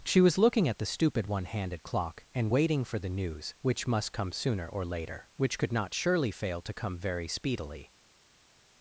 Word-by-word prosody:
She 185 - +6
was 180 -1 +7
looking 225 -4 +6
at 115 - -2
the 110 - -2
stupid 115 - +1
one 100 -2 -2
handed 90 -4 -5
clock, - - -3
and 115 -3 0
waiting 145 +1 +4
for 115 -1 -4
the 100 - -6
news 90 -5 -5
which 130 0 0
must 110 -2 +1
come 100 -5 -3
sooner 95 -4 -1
or 95 +2 -4
later, 85 -1 -7
which 135 -1 +1
could - - -1
not 105 -5 -1
surely 170 - +2
fail 90 -4 -4
to 110 - -7
come 90 -5 -5
very 85 -3 -3
speedily. 80 - -4
105 Hz, 200 wpm, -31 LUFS, 90-130 Hz, -, was